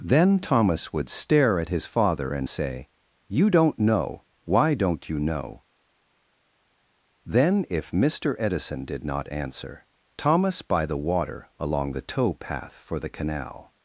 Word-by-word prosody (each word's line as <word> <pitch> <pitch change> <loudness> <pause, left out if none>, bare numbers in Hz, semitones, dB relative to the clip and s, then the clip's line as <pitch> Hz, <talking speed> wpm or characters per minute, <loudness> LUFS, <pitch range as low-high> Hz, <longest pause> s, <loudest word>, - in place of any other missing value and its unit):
Then 180 +9 +5
Thomas 115 - +2
would - - -3
stare 130 - +3
at 80 - -4
his 85 -3 -2
father 70 0 0
and 65 -2 -3
say: 65 -1 -4 0.4
"You 170 - +4
don't 160 - +4
know! 110 -1 +1 0.2
Why 155 0 +4
don't 95 - -1
you 75 -2 -3
know?" 80 +1 -4 1.6
Then, 180 - +3
if 80 -4 -4
Mister - - +1
Edison 65 - -2
did - - -7
not 70 -1 -5
answer, 75 -3 -8 0.3
Thomas 180 +5 +3
by 80 - 0
the 75 -2 -3
water, 85 +4 -2
along 70 -2 -2
the 65 - -7
tow - - 0
path - - -9
for - - -5
the - - -7
canal. 75 -5 -7
85 Hz, 145 wpm, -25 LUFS, -, 1.6 s, Then